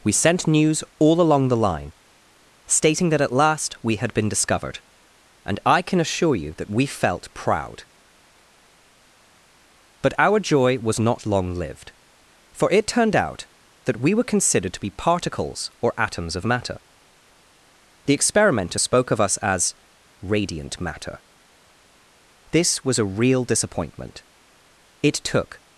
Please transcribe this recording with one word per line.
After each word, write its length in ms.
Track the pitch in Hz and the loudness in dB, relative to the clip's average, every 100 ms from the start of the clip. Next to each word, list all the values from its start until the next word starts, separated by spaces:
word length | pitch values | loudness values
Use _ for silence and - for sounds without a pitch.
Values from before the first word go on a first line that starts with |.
We 80 | 107 | 0
sent 360 | - 160 180 - | 2 2 2 2
news 360 | 156 156 156 - _ | 2 2 0 -6 _
all 240 | 151 165 | 4 4
along 280 | 165 143 131 | 4 4 2
the 80 | 117 | 2
line 360 | 107 76 71 - _ _ _ _ _ _ - | 0 -2 -10 -18 _ _ _ _ _ _ -2
stating 420 | - 160 156 180 | 2 2 2 0
that 120 | 151 | 2
at 120 | 139 | 2
last 420 | 123 156 156 - - | 2 2 0 -6 -6
we 140 | 113 107 | -4 -2
had 160 | 120 | -2
been 160 | - 107 | 0 0
discovered, 500 | - - 92 67 - _ _ _ _ _ _ | -2 -2 -2 -4 -12 _ _ _ _ _ _
and 140 | - 98 | -8 -2
I 160 | 123 160 | 2 2
can 180 | - 180 | 2 0
assure 380 | 156 - 170 113 | 0 0 0 0
you 160 | 73 | -4
that 160 | 80 90 | -10 -4
we 160 | 104 | -2
felt 480 | 139 - 113 90 - | -2 0 -2 -2 -8
proud. 500 | - - 90 62 55 - _ _ _ _ _ _ _ _ _ _ _ _ _ _ _ _ _ _ _ _ _ | -6 -2 -2 -2 -14 -20 _ _ _ _ _ _ _ _ _ _ _ _ _ _ _ _ _ _ _ _ _
But 120 | 135 131 | 0 4
our 220 | 165 214 | 4 2
joy 400 | 180 147 127 127 | 2 4 4 2
was 180 | 110 107 | -2 0
not 280 | 110 - | 0 0
long 280 | 107 98 90 | 0 0 0
lived, 380 | 87 80 - - _ _ _ _ _ _ | -6 -8 -10 -20 _ _ _ _ _ _
for 180 | - 156 | -2 2
it 160 | 185 220 | 2 2
turned 280 | 240 220 | 0 2
out 320 | 170 80 64 - _ _ _ | 2 -2 -8 -18 _ _ _
that 160 | - 110 | -6 0
we 140 | 135 | 0
were 100 | 214 | 0
considered 480 | 247 208 - 113 90 | 0 0 2 0 -2
to 80 | - | -6
be 100 | 101 | -10
particles 800 | - - 175 - - 73 - - _ | -4 -2 0 -2 -6 -6 -8 -12 _
or 120 | 117 - | -4 -2
atoms 380 | 110 - 85 | -4 -4 -6
of 100 | 87 | -4
matter; 340 | 113 123 - - _ _ _ _ _ _ _ _ _ _ _ _ | -2 -4 -4 -14 _ _ _ _ _ _ _ _ _ _ _ _
the 100 | - | -2
experimenter 640 | 143 - 208 208 123 87 104 | 0 2 4 4 4 -2 -4
spoke 340 | - 127 127 | 0 0 2
of 80 | 113 | 0
us 180 | 101 - | 0 0
as 360 | 107 92 - - _ _ _ _ | -2 0 -2 -6 _ _ _ _
"radiant 580 | 92 107 98 80 71 - | -2 -2 -2 -6 -10 -8
matter." 440 | 87 - - - _ _ _ _ _ _ _ _ _ _ _ _ - | -8 -8 -14 -14 _ _ _ _ _ _ _ _ _ _ _ _ -2
This 340 | 160 175 - | 0 2 -2
was 140 | 131 120 | -2 0
a 120 | 101 | -2
real 320 | 95 123 131 | 2 2 2
disappointment. 800 | 120 113 104 - 76 - 60 - _ _ _ _ _ _ _ _ | 0 -2 -2 -6 -8 -10 -16 -16 _ _ _ _ _ _ _ _
It 120 | 143 | 0
took 440 | - - 123 - - _ | 0 -2 -2 -4 -14 _